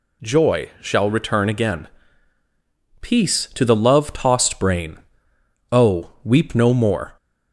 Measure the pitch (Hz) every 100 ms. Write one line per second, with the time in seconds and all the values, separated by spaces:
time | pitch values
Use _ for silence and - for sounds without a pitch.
0 | _ _ 113 147 147 85 - _ - 107
1 | 104 110 - 107 101 107 113 85 - _
2 | _ _ _ _ _ _ _ _ _ _
3 | - 240 185 - - - 113 110 117 143
4 | 147 - 131 123 - - 95 90 82 -
5 | _ _ _ _ _ _ _ 123 117 87
6 | - _ 107 131 - 117 120 127 110 85
7 | - _ _ _ _